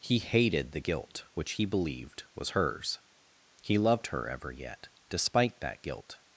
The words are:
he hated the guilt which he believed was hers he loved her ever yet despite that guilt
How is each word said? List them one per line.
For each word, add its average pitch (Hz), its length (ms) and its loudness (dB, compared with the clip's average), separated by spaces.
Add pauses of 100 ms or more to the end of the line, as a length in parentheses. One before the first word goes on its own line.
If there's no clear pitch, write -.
he 123 140 4
hated 95 540 4
the 80 80 -4
guilt - 480 -4 (100)
which - 180 -4
he 107 120 0
believed 85 580 -2 (100)
was - 180 -8
hers - 500 0 (600)
he 104 160 2
loved 113 300 4
her 58 220 -4
ever 65 240 -8
yet 64 340 -14 (220)
despite 120 500 0
that 65 240 -6
guilt - 380 -10 (160)